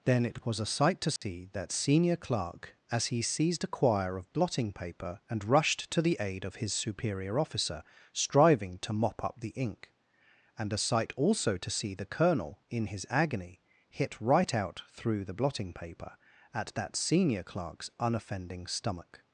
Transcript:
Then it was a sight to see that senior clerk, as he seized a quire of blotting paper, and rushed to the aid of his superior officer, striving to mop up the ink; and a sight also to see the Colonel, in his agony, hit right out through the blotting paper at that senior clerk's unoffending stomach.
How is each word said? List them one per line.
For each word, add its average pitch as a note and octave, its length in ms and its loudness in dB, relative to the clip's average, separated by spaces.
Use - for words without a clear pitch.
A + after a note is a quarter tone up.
Then B2 220 4
it - 200 -6
was A2+ 140 0
a G#2+ 60 -2
sight D#3 360 2
to D#3 100 0
see F#2 420 -8
that F#2 180 -6
senior E3+ 440 4
clerk, G2+ 600 -4
as A#2 160 0
he A#2+ 140 -2
seized D#3+ 420 0
a F#3+ 100 -4
quire G2 440 2
of F#2 160 -10
blotting C#3+ 400 0
paper, F2 560 -8
and G#2+ 160 -2
rushed C#3 460 2
to E3+ 100 2
the E3 180 2
aid F#2+ 240 -4
of F#2+ 120 -8
his G#2 180 -4
superior G2+ 640 -4
officer, - 460 -4
striving A#2 680 6
to - 140 -4
mop G#2+ 300 0
up A2 180 -4
the A#2 120 -6
ink; A2+ 400 -6
and G#2+ 160 -2
a G#2+ 40 -2
sight - 380 0
also C#3 400 2
to F2+ 140 -8
see G#2 240 -4
the G2 140 -8
Colonel, C3+ 600 0
in A2+ 200 -2
his F#2+ 240 -8
agony, A#2+ 500 -2
hit - 280 -4
right C#3+ 360 2
out G2 320 -2
through G#2+ 360 -2
the F#2+ 120 -8
blotting A#2 360 -2
paper - 460 -14
at G#2+ 220 -6
that G#2+ 220 -6
senior D3+ 480 2
clerk's - 480 -8
unoffending F#2 680 -4
stomach. - 560 -6